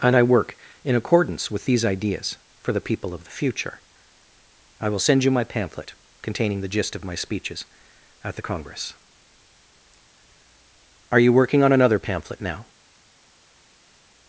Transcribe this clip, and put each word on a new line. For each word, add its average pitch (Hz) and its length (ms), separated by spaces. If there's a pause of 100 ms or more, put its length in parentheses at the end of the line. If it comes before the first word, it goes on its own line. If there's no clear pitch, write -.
And 123 140
I 123 80
work 123 340 (260)
in 131 120
accordance 120 560
with 104 140
these 120 200
ideas 98 520 (240)
for 120 120
the 101 80
people 101 320
of 87 100
the - 60
future. - 520 (960)
I 107 100
will 104 100
send 135 240
you 131 80
my 127 120
pamphlet, - 500 (280)
containing 104 400
the 98 60
gist 98 280
of 95 100
my 90 100
speeches - 500 (580)
at 101 120
the - 60
congress. - 540 (2250)
Are 120 80
you 120 120
working 131 320
on 139 80
another 127 280
pamphlet - 400
now?" 92 260 (1600)